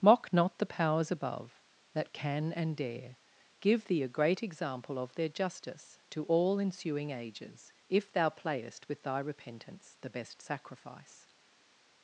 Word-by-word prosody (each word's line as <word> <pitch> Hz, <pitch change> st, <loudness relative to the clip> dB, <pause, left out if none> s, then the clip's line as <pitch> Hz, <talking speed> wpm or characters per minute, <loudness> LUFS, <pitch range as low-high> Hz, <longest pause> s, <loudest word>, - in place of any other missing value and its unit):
Mock 215 Hz, -1 st, +9 dB
not 175 Hz, 0 st, +5 dB
the -, -, +2 dB
powers 160 Hz, -1 st, +2 dB
above, 175 Hz, -, -4 dB, 0.3 s
that -, -, -2 dB
can 150 Hz, +2 st, -1 dB
and 160 Hz, -2 st, -1 dB
dare 125 Hz, -2 st, -6 dB, 0.4 s
Give 220 Hz, +2 st, +5 dB
thee 175 Hz, -5 st, +2 dB
a 135 Hz, -, 0 dB
great 155 Hz, +8 st, +3 dB
example 155 Hz, -, -4 dB
of 125 Hz, -1 st, -4 dB
their 165 Hz, -1 st, 0 dB
justice 175 Hz, -1 st, -5 dB
To 155 Hz, -1 st, -4 dB
all 180 Hz, +4 st, +5 dB
ensuing 170 Hz, -7 st, -2 dB
ages, 120 Hz, -5 st, -10 dB, 0.2 s
if 200 Hz, +2 st, +3 dB
thou 165 Hz, -5 st, +4 dB
playest 150 Hz, -7 st, -5 dB
With 145 Hz, -, -5 dB
thy 135 Hz, -1 st, -1 dB
repentance, 140 Hz, -5 st, -10 dB
the -, -, -9 dB
best -, -, -9 dB
sacrifice. -, -, -10 dB
155 Hz, 150 wpm, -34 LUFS, 140-180 Hz, 0.4 s, Mock